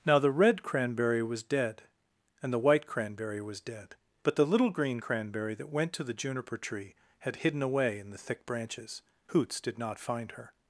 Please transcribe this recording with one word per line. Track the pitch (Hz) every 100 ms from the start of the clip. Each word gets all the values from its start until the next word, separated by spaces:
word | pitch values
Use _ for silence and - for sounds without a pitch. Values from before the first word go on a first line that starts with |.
Now | 160 147
the | 139
red | 139 214 185
cranberry | - 139 123 117 120 117
was | 113 117
dead, | - 139 120 - - _ _ _ _ _
and | 135
the | 120
white | 135 151 -
cranberry | - 107 107 110 104
was | 104 101
dead, | - 110 95 - _ _
but | -
the | 147
little | 147 226 247
green | 180 139 120
cranberry | - 117 107 107 107 107
that | 147
went | 147 165
to | -
the | 131
juniper | 110 135 131 120 117
tree | - 107 98 _ _ _
had | 143 -
hidden | 160 147
away | 135 135 127 104
in | 101
the | 98
thick | - 120 -
branches, | 120 113 - 110 - _ _ -
Hoots | 165 117 -
did | - 113
not | 113 104
find | - 120 113
her. | - 120 _